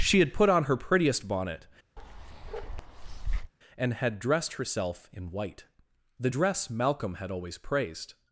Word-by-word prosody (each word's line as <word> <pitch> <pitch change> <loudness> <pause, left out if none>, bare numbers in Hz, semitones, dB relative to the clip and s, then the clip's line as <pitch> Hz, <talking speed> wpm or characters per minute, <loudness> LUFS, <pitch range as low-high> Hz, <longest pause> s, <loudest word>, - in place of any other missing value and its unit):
She 200 - +6
had 170 -8 +6
put 210 -1 +6
on 175 -4 +6
her 135 -2 +2
prettiest 140 -1 +3
bonnet, 95 -5 -4 2.1
and 125 -1 -1
had 115 -3 -1
dressed 155 +9 +1
herself 90 -8 -4
in 90 -4 -11
white; 100 -3 -7 0.5
the 130 +1 +1
dress 185 +8 +1
Malcolm 120 -4 0
had 95 +2 -9
always 90 -2 -7
praised. 135 - -3
125 Hz, 135 wpm, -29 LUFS, 95-145 Hz, 2.1 s, She